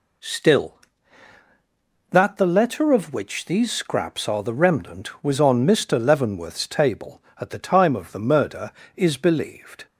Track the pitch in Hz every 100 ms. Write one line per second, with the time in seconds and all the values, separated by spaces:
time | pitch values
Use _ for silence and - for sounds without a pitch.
0 | _ _ - - 165 131 80 _ _ _
1 | _ _ - - _ _ _ _ _ _
2 | _ 175 202 - 185 180 240 - 302 247
3 | 160 120 101 - - 185 233 - - 117
4 | 82 - - 104 104 117 180 139 - 92
5 | 113 - 147 135 143 123 143 220 - 131
6 | 117 151 120 95 82 - - - 143 95
7 | - - _ _ 107 104 - 185 175 113
8 | 82 95 113 151 110 87 101 - - -
9 | 175 139 180 156 - - - - -